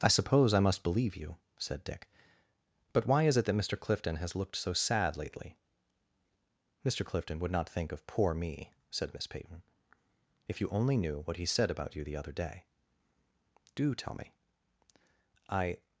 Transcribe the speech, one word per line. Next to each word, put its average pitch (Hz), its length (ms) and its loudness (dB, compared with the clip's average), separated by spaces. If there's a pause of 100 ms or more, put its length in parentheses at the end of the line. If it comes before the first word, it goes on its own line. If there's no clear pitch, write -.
"I - 60 4
suppose 117 460 6
I 101 60 8
must 98 220 4
believe 101 340 0
you," 82 220 -10 (220)
said - 240 -6
Dick, - 260 -10 (840)
"but 113 140 2
why 139 180 4
is 147 140 6
it 113 80 4
that 101 80 2
Mister 101 240 0
Clifton 87 380 -2
has 85 200 -4
looked 95 200 -4
so - 180 -4
sad 92 420 0
lately?" - 440 -10 (1200)
"Mister 120 200 -2
Clifton 82 340 -4
would 85 140 -2
not 87 180 0
think 82 220 -4
of - 160 -10
poor 95 260 2
me," 80 400 -6 (160)
said - 240 -6
Miss - 140 -10
Peyton. 82 340 -12 (880)
"If - 120 -6
you 98 100 0
only 123 280 2
knew 76 240 -2
what 80 160 -6
he 87 80 -4
said 113 240 2
about 76 260 -6
you 76 80 -6
the 73 140 -6
other 73 140 -8
day." 85 340 -6 (1080)
"Do 139 180 2
tell - 220 -6
me." - 160 -12 (1160)
"I 92 320 -2 (180)